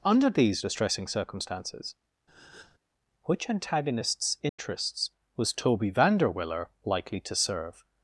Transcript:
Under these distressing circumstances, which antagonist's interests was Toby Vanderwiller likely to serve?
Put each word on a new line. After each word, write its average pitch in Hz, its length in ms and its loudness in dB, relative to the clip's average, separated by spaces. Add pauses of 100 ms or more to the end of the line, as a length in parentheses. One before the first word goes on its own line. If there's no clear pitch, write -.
Under 247 280 6
these 113 320 4
distressing 101 480 -2
circumstances, - 880 -6 (1300)
which - 260 -2
antagonist's 147 920 -2
interests - 680 -6 (260)
was 117 160 0
Toby 110 380 2
Vanderwiller 95 760 2 (140)
likely 95 380 -2
to - 140 -10
serve? 82 500 -4 (200)